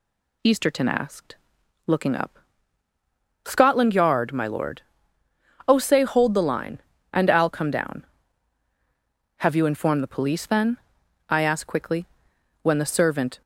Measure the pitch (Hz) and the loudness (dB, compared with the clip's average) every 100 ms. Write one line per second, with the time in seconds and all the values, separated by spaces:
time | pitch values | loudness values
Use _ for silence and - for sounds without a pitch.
0 | _ _ _ _ 117 113 139 - 127 - | _ _ _ _ 0 2 -2 -2 -4 -4
1 | 143 - _ - _ _ _ _ - 156 | -6 -14 _ -20 _ _ _ _ -2 -2
2 | 143 - - _ _ _ _ _ _ _ | -2 -4 -8 _ _ _ _ _ _ _
3 | _ _ _ _ - - 262 254 240 190 | _ _ _ _ -8 4 4 4 2 2
4 | 170 131 120 131 110 107 71 - _ _ | 2 2 -2 -4 -6 -6 -8 -10 _ _
5 | _ _ _ _ _ _ - 269 - 277 | _ _ _ _ _ _ 2 2 4 2
6 | 269 247 240 202 160 120 - - _ _ | 2 2 2 2 0 -2 -8 -16 _ _
7 | _ - 185 165 165 - 143 135 - - | _ 0 4 4 2 -2 -4 -4 -6 -12
8 | _ _ _ _ _ _ _ _ _ _ | _ _ _ _ _ _ _ _ _ _
9 | _ _ _ _ 170 156 156 147 165 147 | _ _ _ _ 0 2 0 0 -2 -2
10 | 131 - 139 165 - 214 220 240 _ _ | -4 -4 -4 -4 -2 -2 -2 -4 _ _
11 | _ _ _ 156 156 156 - 156 - 165 | _ _ _ -2 0 -4 -6 -8 -4 -8
12 | 175 _ _ _ _ _ 160 151 147 - | -8 _ _ _ _ _ 0 0 -2 0
13 | 165 147 127 - | 0 0 -6 -6